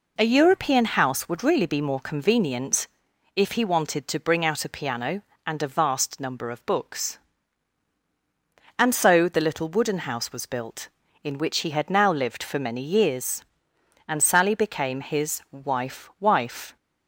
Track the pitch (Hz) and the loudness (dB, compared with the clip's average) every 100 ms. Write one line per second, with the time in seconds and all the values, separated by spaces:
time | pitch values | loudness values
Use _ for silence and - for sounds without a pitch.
0 | _ - 226 262 330 381 - 262 226 - | _ 0 4 6 6 4 2 2 2 2
1 | 143 131 - 165 262 339 175 147 147 135 | 2 0 -4 -2 2 2 0 -2 -2 -4
2 | - 151 160 240 160 123 135 - - _ | -4 -2 2 2 2 -2 -4 -6 -6 _
3 | _ _ _ - 196 - 220 170 151 151 | _ _ _ -2 0 0 0 0 0 -6
4 | - 151 - 170 160 151 - - 143 120 | -6 -4 0 2 2 -2 -8 -6 -6 -4
5 | 123 190 _ _ - 156 147 170 151 131 | -4 -6 _ _ -8 -4 -2 0 0 0
6 | - - 135 127 120 120 - 170 - - | -4 -4 -10 -8 -8 -8 -2 -2 -2 -8
7 | - - _ _ _ _ _ _ _ _ | -8 -10 _ _ _ _ _ _ _ _
8 | _ _ _ _ _ _ _ - 247 - | _ _ _ _ _ _ _ 0 2 6
9 | 208 170 175 165 156 - 160 190 233 190 | 6 6 4 2 0 -2 -2 0 0 -2
10 | 147 117 - 123 - 127 117 - - _ | -4 -6 -6 -10 -6 -6 -6 -12 -18 _
11 | _ _ 151 139 160 - 165 147 147 190 | _ _ -8 -4 -2 -2 -2 -4 0 2
12 | 202 151 123 - - 147 127 120 139 208 | 2 2 -2 -4 -6 -4 -4 -6 -2 2
13 | 185 127 - - _ _ _ _ _ _ | 2 0 -6 -8 _ _ _ _ _ _
14 | - 156 - 180 190 220 175 - 135 131 | -6 0 4 4 4 0 -2 -2 -4 -4
15 | - 151 151 - _ 139 139 123 131 - | -4 -4 -2 -6 _ -10 -4 -2 -4 -10
16 | - _ 202 175 120 - - _ _ _ | -20 _ 2 2 0 -10 -16 _ _ _